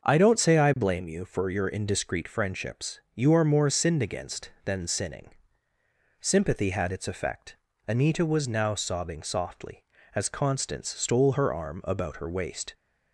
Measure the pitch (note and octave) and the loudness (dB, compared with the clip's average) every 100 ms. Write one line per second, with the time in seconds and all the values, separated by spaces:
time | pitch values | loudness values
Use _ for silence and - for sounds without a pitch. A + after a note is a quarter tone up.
0 | - D3+ G#3 A#3 - D#3+ D3 C3 G2 F2+ | 4 6 6 6 4 6 6 4 2 0
1 | F2 E2 F#2 - F#2+ F#2+ F#2+ G#2 G#2 G2 | -4 -8 -6 -2 -2 0 -2 -2 0 -2
2 | - F#2 - - G2 F#2 - - - - | 0 -4 -4 -4 -4 -4 -8 -8 -12 -12
3 | _ - C3 E3 D#3 D3 D3 - E3+ E3 | _ 0 4 6 6 4 4 2 2 2
4 | G#2+ B1+ C2+ - - _ - F#2+ F2 - | -2 -4 -10 -12 -14 _ -6 -4 -4 -4
5 | F#2 C2 - - _ _ _ _ _ _ | -4 -8 -18 -20 _ _ _ _ _ _
6 | _ _ - G3 F3+ - G2 G2 F2+ F#2+ | _ _ 2 2 2 0 0 0 -2 -4
7 | - - C2+ - - - _ _ - A#2 | -8 -4 -6 -6 -16 -20 _ _ -4 2
8 | D3+ D#3 E3 D#3 C3 A2 G#2+ G#2 - F2+ | 2 2 0 0 0 0 0 -2 -4 -4
9 | E2+ D#2 - - F2 - - - _ _ | -6 -8 -4 -4 -4 -8 -16 -16 _ _
10 | _ G#2+ - - C#3 C3+ - C#2 - - | _ -4 -4 -2 -2 -2 -4 -6 -8 -6
11 | - A#2+ C#3 C3+ C#3 D#2 D#2 F2+ - F#2+ | 0 4 4 2 0 -2 -6 -8 -4 -4
12 | E2+ - E2 F#2 E2+ - - - _ _ | -4 -6 -6 -4 -6 -8 -12 -14 _ _
13 | _ | _